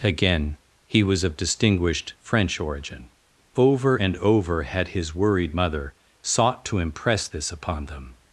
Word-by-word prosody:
Again, 80 -6 +2 0.3
he 110 - +4
was 95 -1 +1
of 85 -5 -2
distinguished 90 -1 +1
French - - 0
origin. 70 -4 -8 0.5
Over 135 +1 +5
and 95 -7 +1
over 90 -5 +2
had 90 +7 -3
his 85 -4 -5
worried 90 -4 +1
mother 80 -6 -2 0.3
sought - - +2
to 100 - -1
impress 80 -3 -1
this - - -5
upon 75 -5 -7
them. 65 -3 -15
90 Hz, 145 wpm, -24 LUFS, 75-100 Hz, 0.5 s, Over